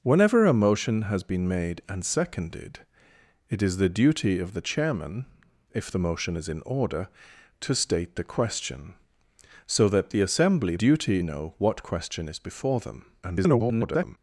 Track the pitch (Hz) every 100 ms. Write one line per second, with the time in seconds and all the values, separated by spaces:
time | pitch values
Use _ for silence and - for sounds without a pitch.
0 | 123 160 208 240 208 120 104 104 - 110
1 | 101 101 - 92 90 90 85 87 - 95
2 | - - 139 - 80 - - - _ _
3 | _ _ _ _ _ 101 101 92 95 95
4 | 139 156 107 90 90 87 - - 156 107
5 | 73 101 131 _ _ _ _ 113 - 92
6 | 87 82 - 82 78 78 - 135 117 78
7 | 92 _ - - _ _ - 131 - 87
8 | 87 - 85 - 113 - - 65 71 -
9 | _ _ _ _ _ - - - 104 98
10 | - 107 95 - 175 180 92 87 117 151
11 | - 95 85 71 78 _ 101 - - 85
12 | - - 78 78 - - 131 123 - 55
13 | - _ 95 87 180 143 117 113 110 165
14 | 185 -